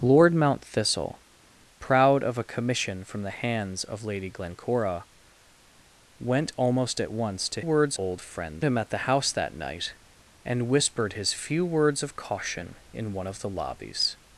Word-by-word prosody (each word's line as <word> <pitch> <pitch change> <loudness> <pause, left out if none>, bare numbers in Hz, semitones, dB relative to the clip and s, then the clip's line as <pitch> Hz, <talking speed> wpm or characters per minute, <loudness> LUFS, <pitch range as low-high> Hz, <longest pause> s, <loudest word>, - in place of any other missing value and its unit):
Lord 155 +7 +9
Mount 145 -5 +3
Thistle, 110 -1 0 0.6
proud 135 +1 +6
of 120 -1 -2
a - - -1
commission 115 -6 -2
from 105 - -8
the 100 - -6
hands 100 -4 -3
of 110 0 -10
Lady 100 -3 -5
Glencora, 95 +1 -3 1.2
went 130 +6 0
almost 125 -1 +2
at - - -2
once 110 -4 -2
to - - -5
words 150 -3 +3
old 90 -2 -4
friend's 80 - -6
him 130 -5 +3
at 110 -2 -2
the - - -2
House 135 +1 +3
that - - -3
night, - - -6 0.5
and 120 -1 -1
whispered 120 -7 +3
his 100 -3 +2
few 165 +4 -1
words 150 -4 +3
of 145 - -6
caution - - -6 0.2
in 110 -2 -6
one 95 -1 -6
of 95 +2 -8
the 105 - -5
lobbies. 95 -3 -1
120 Hz, 165 wpm, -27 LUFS, 100-135 Hz, 1.2 s, Lord